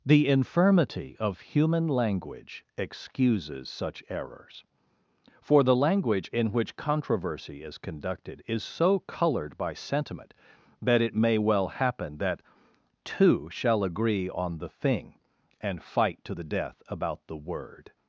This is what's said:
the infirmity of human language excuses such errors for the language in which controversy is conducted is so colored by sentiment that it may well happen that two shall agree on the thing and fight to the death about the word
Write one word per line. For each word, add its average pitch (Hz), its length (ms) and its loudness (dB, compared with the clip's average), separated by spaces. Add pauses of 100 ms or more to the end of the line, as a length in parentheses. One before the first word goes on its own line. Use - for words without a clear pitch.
the 147 240 6
infirmity 139 920 2
of 107 220 -2
human 165 460 0
language 98 760 -2 (100)
excuses 87 920 -2
such - 400 -6
errors 69 540 -10 (800)
for 147 200 6
the 127 120 6
language 135 540 2
in 113 220 0
which 117 240 -2
controversy 90 880 -4
is 78 160 -12
conducted 82 720 -10
is 113 160 -4
so 190 340 0
colored 110 600 -2
by 85 160 -4
sentiment - 580 -6 (480)
that 120 220 4
it 113 100 -2
may 113 240 4
well 104 300 2
happen 85 500 -4
that 90 240 -2 (600)
two 117 480 2
shall 113 320 0
agree 98 440 0
on 87 300 -4
the 80 120 -8
thing - 500 -4 (420)
and 92 220 -6
fight 107 400 -2
to 110 100 -8
the 82 140 -6
death 78 420 -6
about 82 400 -6
the 80 100 -10
word 76 540 -10 (160)